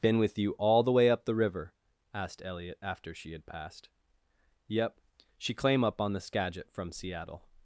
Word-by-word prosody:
"Been 110 0 +5
with 110 -1 +2
you 100 -1 +1
all 110 +3 +5
the 130 - +3
way 120 -1 +8
up 120 - +2
the 115 - 0
river?" 110 -4 -1 0.4
asked - - -7
Elliot 90 -1 -9
after - - -8
she 80 - -13
had 80 -2 -13
passed. - - -13 0.8
"Yep. 115 +1 -1 0.4
She - - -3
claim 135 -2 +3
up 105 -1 0
on 100 -1 0
the 100 - -3
Skagit 90 0 -4
from 95 -4 -8
Seattle." 85 -1 -10
105 Hz, 190 wpm, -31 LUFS, 90-115 Hz, 0.8 s, way